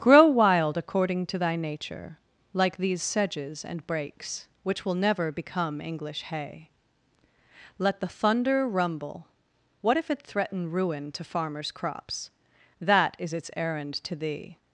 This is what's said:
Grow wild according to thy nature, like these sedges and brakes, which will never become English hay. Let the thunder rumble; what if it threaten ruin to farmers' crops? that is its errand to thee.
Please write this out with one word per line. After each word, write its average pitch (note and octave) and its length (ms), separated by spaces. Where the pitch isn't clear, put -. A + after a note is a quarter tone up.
Grow C#4+ 240
wild F#3 520
according F3+ 500
to - 100
thy E3+ 180
nature, D#3+ 600
like F#3 220
these F#3 260
sedges D#3 600
and E3+ 220
brakes, - 600
which F#3+ 200
will F#3 120
never F#3 360
become D#3 480
English D3+ 440
hay. D#3 480
Let F#3+ 220
the F#3 80
thunder B3 580
rumble; E3+ 600
what A#3+ 160
if D#4+ 120
it - 120
threaten F#3 480
ruin D#3+ 420
to - 100
farmers' D#3 480
crops? - 600
that F3+ 380
is E3 160
its D#3+ 240
errand D#3 340
to F3 120
thee. D3+ 440